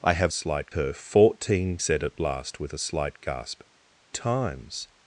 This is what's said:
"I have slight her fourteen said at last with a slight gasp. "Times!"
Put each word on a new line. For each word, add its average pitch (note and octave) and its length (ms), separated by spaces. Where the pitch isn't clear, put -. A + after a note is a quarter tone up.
"I F2+ 100
have E2+ 200
slight D2 420
her C#2+ 220
fourteen G2 840
said D2+ 240
at C#2+ 160
last C#2 400
with D2 140
a C#2 60
slight D2 420
gasp. B1 420
"Times!" A2+ 800